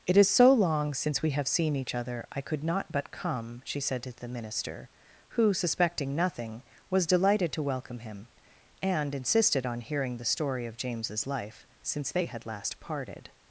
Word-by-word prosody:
'It 180 +2 +4
is 200 -1 +9
so 245 +5 +9
long 155 - +3
since 140 +1 0
we 155 0 +1
have 145 -1 -1
seen 155 -2 +2
each 130 -2 -3
other, 120 -1 -4
I 140 - -4
could 150 +1 -4
not 170 +4 -1
but 140 - -3
come,' 120 0 -5
she 145 - -4
said 130 -3 -2
to 130 - -7
the 120 0 -11
minister, 115 -3 -6 0.4
who, 220 -3 +3
suspecting 170 -5 +1
nothing, 120 -9 -2 0.3
was 185 -2 +2
delighted 185 -1 +4
to 155 - -2
welcome 130 -3 -4
him, 110 -2 -12 0.5
and 155 -7 0
insisted 140 - +4
on 120 -1 -3
hearing 130 0 -3
the 120 - -10
story 130 -2 0
of 115 -1 -9
James's 115 -3 -3
life 120 -6 -6 0.2
since 145 -3 -2
they 180 +4 +1
had 115 -7 -10
last 105 -3 -5
parted. - - -8
140 Hz, 185 wpm, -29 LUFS, 120-170 Hz, 0.5 s, is